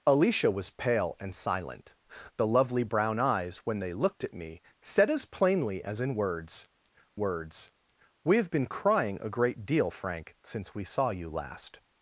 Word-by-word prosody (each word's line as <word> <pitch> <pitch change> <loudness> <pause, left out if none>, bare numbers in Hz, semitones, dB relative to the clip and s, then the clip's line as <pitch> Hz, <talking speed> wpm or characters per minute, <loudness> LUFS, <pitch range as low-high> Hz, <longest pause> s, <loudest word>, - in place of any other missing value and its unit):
Alicia 145 +11 +6
was 100 0 -2
pale 120 -3 0
and 95 -2 -8
silent. - - -4 0.4
The - - +3
lovely 125 +1 +4
brown 110 0 +1
eyes, 95 -9 +1
when 110 -2 -3
they 90 -3 -5
looked - - 0
at - - -5
me, 80 -1 -11 0.2
said 200 +7 +5
as 305 -3 +1
plainly 185 - +1
as 105 +4 -4
in 130 +1 -1
words 85 -6 -2 0.5
words, 85 -6 -4 0.5
"We 185 +7 +7
have 225 -7 +2
been 150 -6 +1
crying 200 - +2
a 110 - -5
great 120 -1 0
deal, 155 +1 +3
Frank, 85 -4 -7
since - - -4
we 100 - -6
saw 130 +7 +1
you 90 -5 -7
last." 80 - -7
110 Hz, 170 wpm, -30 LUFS, 95-135 Hz, 0.5 s, We